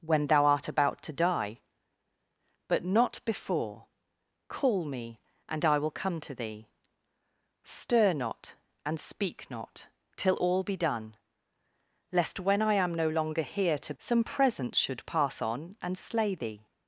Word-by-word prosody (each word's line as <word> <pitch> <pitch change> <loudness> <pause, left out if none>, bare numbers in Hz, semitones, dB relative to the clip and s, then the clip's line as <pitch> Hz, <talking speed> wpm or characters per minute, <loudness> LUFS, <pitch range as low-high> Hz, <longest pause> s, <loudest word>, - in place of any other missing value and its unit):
When 155 -2 +2
thou 145 -1 +5
art 145 -1 +4
about 145 -2 +1
to 155 - -5
die, 145 - 0 1.1
but - - +1
not 220 +7 +3
before, 225 -2 -3 0.6
call 225 -10 +1
me, 120 -6 -7 0.3
and 155 0 -4
I 150 -2 +5
will 155 +1 -1
come 180 +1 -3
to 145 - -5
thee. 110 -3 -8 0.9
Stir 225 -5 +3
not 130 -8 -5 0.3
and 155 +2 -2
speak 195 +4 -3
not - - -9 0.3
till 185 -2 +3
all 180 +1 +1
be 195 0 -3
done, 110 -11 -2 0.9
lest 180 +1 +1
when 200 +3 +3
I 215 0 +3
am 180 -4 +2
no 160 -1 +1
longer 155 0 0
here 175 -3 0
to - - -4
some 235 -1 +2
Presence 230 - +1
should 130 -3 +2
pass 145 -4 +1
on 155 - -4
and 180 +1 -3
slay 215 0 +1
thee. 110 - -8
160 Hz, 150 wpm, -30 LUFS, 140-190 Hz, 1.1 s, thou